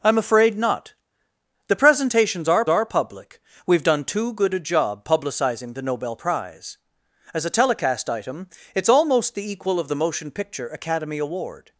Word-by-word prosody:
"I'm 220 +1 +5
afraid 220 0 +4
not. 235 - -2 0.7
The - - +3
presentations 235 - +4
are 200 +8 +4
are 220 - +3
public. - - -5 0.2
We've 175 -4 +3
done 150 -3 +2
too 225 - -3
good 195 -3 0
a 185 - 0
job 155 - -1
publicizing 130 -5 -1
the 135 +2 -10
Nobel 125 -3 -4
Prize. - - -6 0.6
As 160 0 -3
a 170 - -3
telecast 230 - +1
item, 130 - -7 0.3
it's 190 +2 0
almost 260 -2 +4
the 205 0 -6
equal 190 -2 -3
of 160 -4 -4
the 145 - -2
motion 155 0 -3
picture 195 -12 -7
Academy 155 -2 -5
Award." 160 +5 -7
175 Hz, 165 wpm, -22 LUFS, 145-220 Hz, 0.7 s, I'm